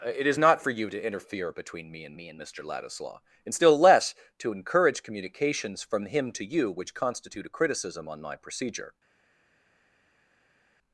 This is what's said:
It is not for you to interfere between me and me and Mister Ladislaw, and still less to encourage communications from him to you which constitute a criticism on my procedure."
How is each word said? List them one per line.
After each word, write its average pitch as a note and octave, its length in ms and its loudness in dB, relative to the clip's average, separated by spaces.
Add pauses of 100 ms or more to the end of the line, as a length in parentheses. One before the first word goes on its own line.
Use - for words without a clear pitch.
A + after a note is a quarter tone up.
It A#2+ 220 -2
is C#3+ 140 4
not D#3 240 6
for C#3+ 80 0
you A2 180 -4
to G2+ 180 -8
interfere F#2+ 460 -4
between E2 400 -12
me D#2+ 140 -14
and D2 100 -18
me E2+ 140 -16
and D#2 100 -18
Mister D2 240 -14
Ladislaw, C#2+ 580 -10 (240)
and A2+ 80 -6
still D#3 240 8
less E3+ 380 8 (240)
to A#2 140 -4
encourage C3+ 500 2
communications G#2 800 -6
from G2+ 240 -4
him B2+ 260 -2
to - 120 -8
you B2 260 0
which F2 240 -10
constitute - 520 -6
a - 60 -14
criticism F2 540 -4
on D#2 140 -12
my D2 160 -10
procedure." - 580 -8 (2000)